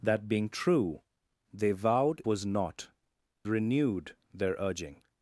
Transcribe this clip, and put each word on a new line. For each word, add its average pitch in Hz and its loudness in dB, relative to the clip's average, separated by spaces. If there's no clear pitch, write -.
That 107 2
being 107 0
true, 107 0
they 104 2
vowed 120 2
was 104 0
not, 98 -4
renewed 110 0
their 95 -2
urging. 90 -4